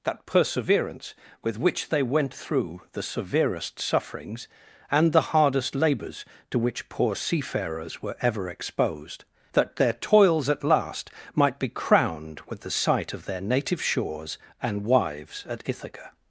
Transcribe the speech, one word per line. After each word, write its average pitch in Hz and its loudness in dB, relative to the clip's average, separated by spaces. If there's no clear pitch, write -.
that - -4
perseverance 139 0
with 110 -4
which - 0
they 147 2
went 135 0
through 92 -4
the 98 -6
severest 107 -2
sufferings 98 -4
and 156 4
the 160 8
hardest 139 2
labours 131 -2
to 127 0
which 120 -2
poor 110 0
seafarers 87 -4
were 104 -8
ever 107 0
exposed, 85 -4
that - 0
their 123 4
toils 170 4
at 147 0
last 139 0
might 143 4
be 123 -2
crowned 82 0
with 110 -10
the 92 -8
sight 123 0
of 90 -10
their 92 -4
native 131 0
shores 80 -4
and 104 -2
wives 90 0
at 120 -8
Ithaca! - -10